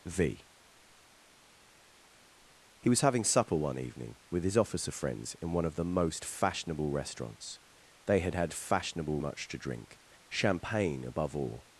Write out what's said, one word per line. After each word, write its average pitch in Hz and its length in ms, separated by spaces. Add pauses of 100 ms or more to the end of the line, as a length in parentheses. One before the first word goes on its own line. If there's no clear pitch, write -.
V 87 420 (2250)
He - 80
was 123 140
having 123 240
supper 107 320
one 73 200
evening 62 380 (160)
with 87 140
his 98 120
officer - 360
friends 58 480
in 82 100
one 85 140
of 78 100
the 85 80
most 87 400
fashionable 80 640
restaurants. 67 720 (460)
They 98 160
had 87 120
had 85 200
fashionable 78 680
much 71 320
to - 80
drink, 58 400 (320)
champagne 90 760
above 73 300
all. 62 300 (160)